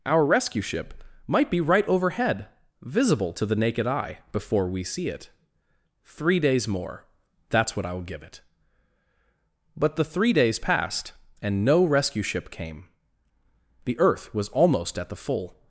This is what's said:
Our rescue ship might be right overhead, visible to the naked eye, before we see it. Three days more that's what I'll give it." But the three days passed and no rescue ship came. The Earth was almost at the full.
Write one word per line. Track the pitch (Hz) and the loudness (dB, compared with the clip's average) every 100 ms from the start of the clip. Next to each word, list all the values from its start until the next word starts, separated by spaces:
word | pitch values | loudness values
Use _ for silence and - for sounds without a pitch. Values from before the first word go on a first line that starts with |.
Our | - 160 | 2 4
rescue | 143 220 - 113 | 6 4 2 -4
ship | - 82 - - - - - | -4 -6 -6 -14 -18 -18 0
might | 185 285 | 0 2
be | 175 | 0
right | 151 190 202 | 4 2 4
overhead, | 185 180 185 247 104 104 _ _ _ | 2 0 0 -2 -2 -6 _ _ _
visible | 120 170 262 131 90 | -2 0 2 2 0
to | - | -2
the | 104 | 0
naked | 107 113 117 | 2 0 0
eye, | 113 139 - - _ | -2 -4 -6 -10 _
before | 104 - 107 90 | -8 0 0 0
we | 92 | -2
see | 90 - 160 | -6 -6 -6
it. | 73 - _ _ _ _ _ _ _ | -8 -14 _ _ _ _ _ _ _
Three | _ - 156 185 | _ -2 2 4
days | 147 131 107 | 4 2 0
more | 95 87 - _ _ _ _ _ | -4 -4 -12 _ _ _ _ _
that's | 113 110 | 0 2
what | - | -4
I'll | 90 90 | -6 -6
give | 87 78 | -8 -12
it." | - - _ _ _ _ _ _ _ _ _ _ _ _ _ | -14 -20 _ _ _ _ _ _ _ _ _ _ _ _ _
But | - 151 156 | -2 -2 0
the | |
three | 156 175 233 | -2 2 2
days | 175 120 110 | 4 2 2
passed | - 170 85 - - - - _ | -2 -2 -2 -6 -10 -18 -20 _
and | 104 98 | -2 0
no | 113 165 | 4 4
rescue | 175 139 139 107 | 4 2 0 -4
ship | 101 92 - | -4 -4 -8
came. | - 80 78 - _ _ _ _ _ _ _ _ _ | -12 -12 -12 -18 _ _ _ _ _ _ _ _ _
The | 123 123 | -6 2
Earth | 180 - - | 2 2 -4
was | 107 101 | -4 -2
almost | 131 175 107 87 - | 2 4 4 -2 -8
at | 90 | -8
the | 101 | -8
full. | - 120 90 - _ | -4 -4 -4 -14 _